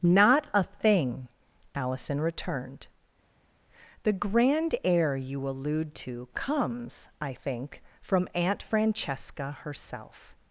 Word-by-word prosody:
"Not 205 Hz, -, +8 dB
a 205 Hz, -2 st, +5 dB
thing," 145 Hz, -, +2 dB, 0.5 s
Allison 135 Hz, +2 st, -2 dB
returned. 135 Hz, -5 st, -4 dB, 1.1 s
"The 215 Hz, -2 st, +3 dB
'grand 245 Hz, -, +3 dB
air' 170 Hz, -6 st, +3 dB
you 135 Hz, +1 st, -4 dB
allude 150 Hz, +3 st, -2 dB
to 125 Hz, 0 st, -8 dB
comes, 245 Hz, -4 st, -2 dB
I 140 Hz, -3 st, -3 dB
think, 130 Hz, +1 st, -7 dB, 0.2 s
from 185 Hz, -2 st, +1 dB
Aunt 175 Hz, +3 st, +1 dB
Francesca 160 Hz, -10 st, -1 dB
herself. 150 Hz, -1 st, -7 dB
160 Hz, 105 wpm, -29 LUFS, 135-210 Hz, 1.1 s, Not